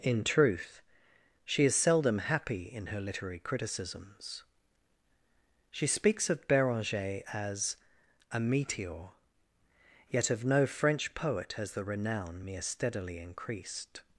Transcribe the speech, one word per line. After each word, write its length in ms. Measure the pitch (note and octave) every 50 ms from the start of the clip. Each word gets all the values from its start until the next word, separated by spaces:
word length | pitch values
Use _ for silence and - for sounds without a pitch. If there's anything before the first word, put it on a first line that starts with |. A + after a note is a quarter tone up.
In 220 | - C3 A#2+ A2 G#2
truth, 580 | - - D#3 D3+ A#2+ F#2 E2+ - - - - - _ - _ _ _ _ _ _ _ _ _ _
she 180 | - - - D3
is 120 | C3 -
seldom 440 | - - E3+ E3 D#3+ D3 B2+ G#2+ G2+
happy 440 | F#2+ B2 D#3 D3 - - A#2 F#2 F2
in 240 | F#2+ B2 A2 G2
her 120 | - A2 G#2
literary 400 | G2 G2+ F#2+ - G2+ F#2+ F2+ F2
criticisms. 1040 | _ - C3+ A#2+ - G#2+ - - F#2+ F2+ - F2+ F2+ G2 G#2 _ - - - - - _ _ _ _ _ _ _ _ _ _ _ _ _ _ _ _ _ _ _ _ _ _ _ _ _
She 160 | - - D#3
speaks 420 | C#3 - - - G#3 G#3+ G#3+ - -
of 180 | E3+ C#3 -
Béranger 760 | - C#3+ C3+ C3+ B2+ A#2+ A2+ G#2+ - - G2+ G2 G2 G2 G2 - - -
as 420 | G#2+ G#2 G2+ G2+ G2 - - - _ _ _ _ _ _ _ _ _ _ _
"a 80 | - A#2
meteor," 680 | A2+ A2+ C3 C#3+ C#3 - - - G2 F2+ E2 E2 E2 F#2+ - _ _ _ _ _ _ _ _ _ _ _ _ _ _ - - - _ _
yet 200 | - B2 - -
of 140 | B2+ A2 A#2
no 220 | C3 C3+ C#3+ C#3
French 480 | B2 - - - D3+ D3+ D3 - - -
poet 400 | - - D#3 A#2+ F2+ - - -
has 180 | - G#2+ F#2
the 120 | - G#2+ G2
renown 600 | G2+ G#2 G2+ G#2 A2 A2+ G#2+ F#2 E2+ E2+ F#2 F#2
mere 180 | F#2+ F#2+ F#2
steadily 580 | - - - _ C3+ A#2+ A2+ G#2 F#2 F2 F2 E2
increased. 800 | E2+ F2 E2+ - - - A#2 F#2+ F2+ - - - - _ _ - _ _ _